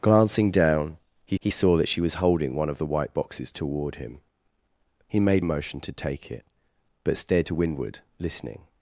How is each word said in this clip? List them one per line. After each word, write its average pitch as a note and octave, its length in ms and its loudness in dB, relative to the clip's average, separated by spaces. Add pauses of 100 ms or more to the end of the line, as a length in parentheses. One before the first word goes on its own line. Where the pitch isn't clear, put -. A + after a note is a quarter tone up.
Glancing G#2+ 480 4
down, D#2+ 480 2 (280)
he G2 140 -4
he G#2 120 -2
saw F2+ 260 4
that D#2+ 120 2
she - 120 -4
was E2+ 160 -2
holding E2+ 380 0
one D2+ 160 -4
of C#2 80 -8
the D#2 80 -4
white D2 280 -4
boxes - 380 -6
toward D2 440 -6
him. B1 240 -14 (880)
He G#2+ 120 0
made G2 240 4
motion D2+ 400 -4
to - 120 -10
take - 400 -8
it, - 120 -14 (600)
but C#2+ 120 2
stared F2 300 2
to E2 80 -4
windward, D2 460 -4 (180)
listening. - 440 -8 (180)